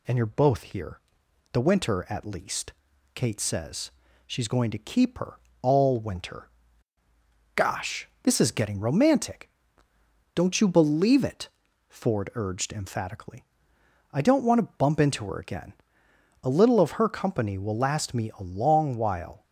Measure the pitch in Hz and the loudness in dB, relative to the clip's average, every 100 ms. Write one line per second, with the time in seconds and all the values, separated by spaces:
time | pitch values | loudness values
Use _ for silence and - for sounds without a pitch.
0 | - 123 110 - 147 113 - 104 73 - | -2 -2 -2 2 4 2 -4 -10 -10 -14
1 | _ _ _ _ _ - 143 196 - 95 | _ _ _ _ _ 0 2 2 0 -2
2 | - 101 104 90 95 - - _ _ _ | -4 -10 -8 -12 -8 -10 -10 _ _ _
3 | _ - 123 101 - 101 76 - - _ | _ -6 -4 -4 -6 -6 -8 -12 -12 _
4 | _ _ _ - 113 127 117 104 - 247 | _ _ _ -8 -2 -2 -2 -6 -4 0
5 | 254 - - - _ _ 127 139 139 123 | 0 -2 -12 -12 _ _ 2 4 4 0
6 | 107 87 - 57 - _ _ _ _ _ | -4 -8 -10 -16 -18 _ _ _ _ _
7 | _ _ _ _ _ - - - - - | _ _ _ _ _ -2 0 -2 -8 -10
8 | - _ - - 120 - 104 101 107 170 | -12 _ -2 2 2 2 -4 -2 0 4
9 | 302 302 - - - _ _ _ _ _ | 4 4 0 -12 -20 _ _ _ _ _
10 | _ _ _ - 180 - 208 170 151 151 | _ _ _ 0 0 2 4 6 4 4
11 | 208 277 165 - - _ _ _ _ - | 4 4 2 -6 -18 _ _ _ _ -4
12 | 127 107 95 123 98 92 - 107 95 110 | -2 -2 -4 -6 -6 -6 -6 -8 -6 -6
13 | 95 - - - _ _ _ _ _ _ | -6 -10 -18 -20 _ _ _ _ _ _
14 | _ 143 151 269 233 233 170 _ 135 156 | _ 0 2 2 4 2 0 _ 0 4
15 | 147 - 98 82 - 87 - - _ _ | 2 2 -6 -8 -8 -10 -10 -20 _ _
16 | _ _ _ _ 131 143 233 226 160 - | _ _ _ _ -2 4 6 6 4 2
17 | 220 - 190 165 104 98 101 110 135 151 | -2 0 -4 -2 -4 -4 -4 -2 0 -2
18 | - 123 110 - 92 92 131 156 151 117 | -4 -4 -6 -10 -10 -2 2 2 2 -2
19 | 110 90 82 - _ | -2 -2 -8 -16 _